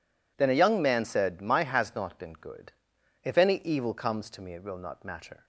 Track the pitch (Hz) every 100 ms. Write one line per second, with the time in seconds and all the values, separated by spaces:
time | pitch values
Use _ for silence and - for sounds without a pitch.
0 | _ _ _ _ 135 131 196 220 147 120
1 | 110 110 95 85 101 139 147 131 110 113
2 | 92 - 85 - - - - _ _ _
3 | _ _ 135 143 190 196 165 147 120 107
4 | 120 110 104 - 92 85 98 90 87 -
5 | 95 85 - -